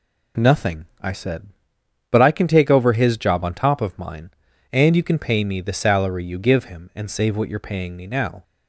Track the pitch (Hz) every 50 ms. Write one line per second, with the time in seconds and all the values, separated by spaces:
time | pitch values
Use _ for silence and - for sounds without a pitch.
0 | _ _ _ _ _ _ _ 113 113 123 147 - - 95 82 78 80 _ _ _
1 | - 95 92 - - 95 82 82 98 101 _ _ _ _ _ _ _ _ _ _
2 | _ _ - 117 123 147 156 - 185 160 160 160 143 135 139 135 120 123 113 110
3 | 127 120 113 113 - 104 90 87 90 87 87 - - 139 143 - 110 92 - -
4 | 87 82 82 78 80 - _ _ _ _ _ _ _ _ - 131 143 160 170 175
5 | 165 - 170 151 - - 113 107 104 101 98 92 90 101 92 - - 107 101 98
6 | 95 95 90 90 90 87 90 92 98 117 131 127 - - 92 85 87 - _ -
7 | 104 101 - - 107 110 101 107 107 - 95 107 - - 104 95 90 90 87 87
8 | 90 95 120 135 120 87 87 90 _ _ _ _ _